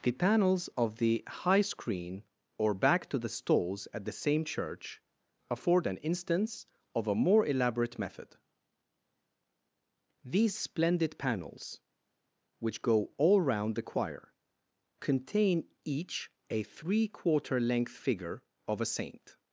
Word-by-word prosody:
The 125 Hz, -, +3 dB
panels 185 Hz, -, +3 dB
of 115 Hz, -3 st, 0 dB
the 115 Hz, -1 st, +2 dB
high 190 Hz, +3 st, +3 dB
screen 95 Hz, -, -4 dB, 0.3 s
or 110 Hz, -1 st, +2 dB
back 95 Hz, -, +3 dB
to -, -, -1 dB
the -, -, -4 dB
stalls 95 Hz, +3 st, 0 dB
at 105 Hz, -, -6 dB
the -, -, -5 dB
same 150 Hz, +2 st, +1 dB
church 155 Hz, -, -6 dB, 0.5 s
afford 175 Hz, 0 st, +2 dB
an 95 Hz, -, -2 dB
instance 175 Hz, -, -2 dB, 0.3 s
of 115 Hz, -1 st, -1 dB
a 105 Hz, -, +3 dB
more 210 Hz, -, +5 dB
elaborate 120 Hz, -3 st, 0 dB
method. -, -, -8 dB, 1.9 s
These 200 Hz, -, +2 dB
splendid 165 Hz, -2 st, 0 dB
panels, 115 Hz, -, -4 dB, 0.8 s
which 115 Hz, -2 st, -4 dB
go 110 Hz, -3 st, +2 dB
all 185 Hz, +7 st, +6 dB
round 110 Hz, -7 st, 0 dB
the -, -, -3 dB
choir, -, -, -5 dB, 0.7 s
contain 170 Hz, +7 st, +1 dB, 0.2 s
each 150 Hz, +4 st, -4 dB, 0.2 s
a 110 Hz, -, 0 dB
three 210 Hz, -, -1 dB
quarter 150 Hz, -9 st, 0 dB
length 120 Hz, 0 st, +1 dB
figure 95 Hz, -10 st, -3 dB, 0.2 s
of -, -, -1 dB
a -, -, 0 dB
saint. -, -, -5 dB
135 Hz, 130 wpm, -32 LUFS, 115-180 Hz, 1.9 s, all